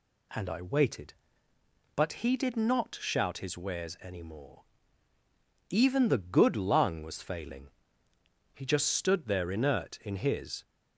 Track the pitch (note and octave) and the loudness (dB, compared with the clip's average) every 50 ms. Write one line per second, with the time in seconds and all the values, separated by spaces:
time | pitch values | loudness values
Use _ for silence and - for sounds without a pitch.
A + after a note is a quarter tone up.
0 | _ _ _ _ _ _ - A#2 G2 F#2 E2 F2 F2+ F#2 C3+ D3 D3 A2+ - - | _ _ _ _ _ _ -6 -6 -4 -4 -6 -8 -6 -2 2 2 2 2 2 -8
1 | D#2 - - _ _ _ _ _ _ _ _ _ _ _ _ _ _ _ _ - | -14 -16 -18 _ _ _ _ _ _ _ _ _ _ _ _ _ _ _ _ 0
2 | D3+ D#3+ - - - A#3+ B3+ B3 C4+ B3+ A3+ A3+ A3 A3+ B3+ B3+ - - - - | 2 2 0 -2 0 0 2 2 0 -2 0 0 0 2 2 0 0 -4 -8 -8
3 | - - - C3 G#2 F2+ F2 - G2 F#2 - F2+ F2 G2 F2+ F2 E2+ E2 - - | -6 -2 0 0 0 0 -2 -4 -8 -8 -8 -6 -6 -4 -4 -4 -6 -8 -10 -10
4 | - F#2 F2+ F2 E2 D#2+ D#2 D2+ C#2 C#2 - - _ _ _ _ _ _ _ _ | -12 -12 -10 -10 -10 -12 -12 -14 -16 -18 -20 -20 _ _ _ _ _ _ _ _
5 | _ _ _ _ _ _ _ _ _ _ _ _ _ _ - G#3+ B3 C4+ B3+ C4+ | _ _ _ _ _ _ _ _ _ _ _ _ _ _ 2 4 4 4 4 4
6 | B3+ G#3 C#3+ A2 F2 F2+ F2+ C#3 G#3+ B3 D#3+ A2 F#2 F#2+ B2+ D#3 C#3 F#2+ E2 D#2+ | 4 4 4 2 0 2 6 6 6 6 4 0 0 4 4 4 4 2 0 -4
7 | D#2 D#2+ - - - - F#2 E2+ D#2 C#2+ C#2 C2+ C#2 C#2 _ _ _ _ _ _ | -6 -6 -8 -8 -6 -6 -8 -8 -6 -10 -12 -12 -14 -18 _ _ _ _ _ _
8 | _ _ _ _ _ _ _ _ _ _ _ - C#3 C3 D3+ C#3+ - - - - | _ _ _ _ _ _ _ _ _ _ _ -12 -2 -2 0 0 0 0 0 0
9 | - F#3 G3 F#3 C#3 A2 G2+ F#2+ F2+ F2 F#2+ G#2 B2+ C#3+ B2+ F2+ D#2 - - - | 2 2 0 0 0 0 0 0 0 0 0 0 2 2 2 0 -2 -6 -14 -10
10 | - G#2+ G2 F#2 G#2+ C#3 A2+ D2 C2+ - - - - _ _ _ _ _ _ | -6 -6 -6 -2 0 0 0 -2 -4 -8 -10 -12 -12 _ _ _ _ _ _